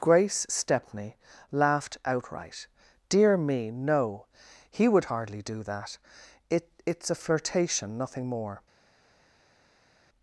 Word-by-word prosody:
Grace 170 +5 +5
Stepney 105 +2 -2 0.3
laughed 145 0 +2
outright. 280 - -5 0.4
"Dear 200 +1 +7
me, 135 -9 -1
no! 125 -3 -1 0.4
He 220 - +3
would 190 -8 +4
hardly 110 -3 -5
do 110 +1 -8
that. 100 0 -8 0.5
It, 170 0 0 0.2
it's 170 +1 -3
a 170 - +1
flirtation, 160 - 0
nothing 130 0 -6
more." 110 -5 -6
140 Hz, 105 wpm, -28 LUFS, 110-170 Hz, 0.5 s, Dear